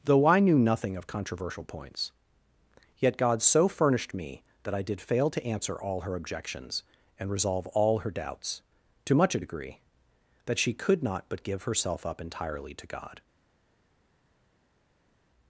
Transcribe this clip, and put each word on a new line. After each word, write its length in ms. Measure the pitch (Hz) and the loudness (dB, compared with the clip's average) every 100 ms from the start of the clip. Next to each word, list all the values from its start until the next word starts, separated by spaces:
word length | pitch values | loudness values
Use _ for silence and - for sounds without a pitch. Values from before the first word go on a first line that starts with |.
Though 220 | - 139 | 6 6
I 140 | 147 185 | 8 6
knew 180 | 196 151 | 6 6
nothing 400 | 113 113 104 92 | 6 4 -2 -6
of 100 | - | -6
controversial 560 | 104 98 90 87 85 | -6 -6 -6 -6 -6
points, 480 | 82 82 69 - - _ _ _ _ _ _ _ _ _ | -10 -10 -12 -10 -10 _ _ _ _ _ _ _ _ _
yet 200 | 127 - | 0 4
God 240 | 123 117 | 2 4
so 260 | - 156 190 | 4 6 4
furnished 460 | - 151 123 - | 4 4 4 0
me 300 | 98 73 67 _ _ | -8 -8 -12 _ _
that 100 | - | -4
I 80 | 98 | -4
did 200 | 95 98 | -2 -6
fail 280 | - 120 147 | 0 0 2
to 160 | - | -2
answer 340 | 120 107 - - | -4 -4 -4 -6
all 220 | 98 92 | -4 -4
her 140 | 90 | -4
objections, 680 | 90 80 78 - 71 64 - _ _ _ _ | -6 -6 -10 -8 -12 -10 -10 _ _ _ _
and 120 | 98 | -6
resolve 380 | 98 98 92 87 | -2 0 -2 -2
all 320 | 107 107 110 | 2 2 2
her 120 | 107 | -2
doubts, 500 | 85 71 67 - - _ _ _ _ | -6 -8 -10 -12 -12 _ _ _ _
to 100 | - | 2
much 200 | 139 - | 2 4
a 40 | 107 | 0
degree, 440 | 90 80 65 - _ _ _ _ _ _ | -6 -10 -12 -16 _ _ _ _ _ _
that 140 | - 117 | -6 -2
she 140 | - | -2
could 300 | 117 - 190 | -2 0 2
not 220 | 123 92 - | 0 -4 -6
but 140 | 98 | -8
give 200 | - 98 | -6 -4
herself 420 | - 110 92 87 | -2 -2 -2 -4
up 160 | 85 80 | -6 -8
entirely 540 | 85 - 82 73 69 | -10 -8 -8 -8 -10
to 120 | 76 - | -14 -12
God. 340 | - - - _ _ _ _ _ _ _ _ _ _ _ _ _ _ _ _ _ _ _ _ _ _ | -12 -12 -18 _ _ _ _ _ _ _ _ _ _ _ _ _ _ _ _ _ _ _ _ _ _